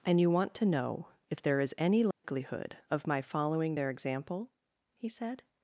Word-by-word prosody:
"And 175 -2 +6
you 175 0 +7
want 180 +3 +3
to 225 - +1
know 165 -1 +1 0.2
if 155 - -5
there 140 -2 +3
is 140 -2 0
any 195 +8 +5
likelihood 140 - -3
of 155 0 -1
my 145 -3 +2
following 155 +3 0
their 140 -2 0
example?" 140 - -4 0.5
he 230 - -6
said. 235 +2 -7
160 Hz, 180 wpm, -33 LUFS, 140-195 Hz, 0.5 s, you